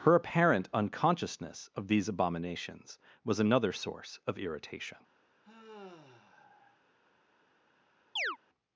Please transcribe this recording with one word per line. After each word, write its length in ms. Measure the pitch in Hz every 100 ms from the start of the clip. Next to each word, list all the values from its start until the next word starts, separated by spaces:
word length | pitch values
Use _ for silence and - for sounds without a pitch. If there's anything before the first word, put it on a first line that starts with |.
Her 140 | -
apparent 520 | 175 - 165 170 107 90
unconsciousness 960 | 117 104 - 156 170 98 - 82 - -
of 120 | - 98
these 220 | 107 95
abominations 880 | 92 87 85 87 85 - 82 - - - -
was 160 | 113 101
another 320 | 107 127 104
source 460 | - - 80 - -
of 140 | - 98
irritation. 580 | 95 76 - 78 - - _ _ _ _ 208 226 226 214 196 165 139 120 107 _ _ _ _ _ _ _ _ _ _ _ _ _ _ _ _ _ _ - - - _ _ _